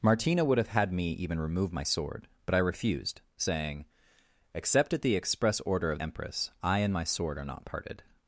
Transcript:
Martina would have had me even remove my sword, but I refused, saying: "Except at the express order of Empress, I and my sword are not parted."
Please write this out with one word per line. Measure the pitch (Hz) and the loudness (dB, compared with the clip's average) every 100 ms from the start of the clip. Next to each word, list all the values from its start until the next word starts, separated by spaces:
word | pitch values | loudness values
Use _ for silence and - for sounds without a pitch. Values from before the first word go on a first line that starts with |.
Martina | 110 113 160 175 | 6 4 4 2
would | 151 120 | 4 2
have | - | 2
had | 113 101 | 2 2
me | 90 87 | 0 0
even | - 87 82 | -2 -2 -2
remove | 80 87 95 | 0 0 0
my | 82 | -2
sword, | 71 - 71 - - _ - | -2 -2 -2 -8 -14 _ 0
but | |
I | 92 | 2
refused, | 90 - 113 78 - - _ _ | 2 0 0 0 -4 -12 _ _
saying: | - 80 78 73 73 _ _ _ _ _ _ | -2 0 -2 -6 -12 _ _ _ _ _ _
"Except | 85 - 131 143 | -6 2 2 2
at | - | 0
the | 131 95 | 2 0
express | - - 113 104 | 0 0 0 0
order | - 92 85 | 0 0 0
of | 76 | -2
Empress, | 80 - - - - _ | -4 -6 -8 -6 -8 _
I | 90 101 | 0 0
and | 104 | 2
my | 92 | 0
sword | 80 - 82 71 | -2 -2 -4 -4
are | |
not | 71 67 | -8 -10
parted." | - - - - - _ | -8 -10 -8 -14 -16 _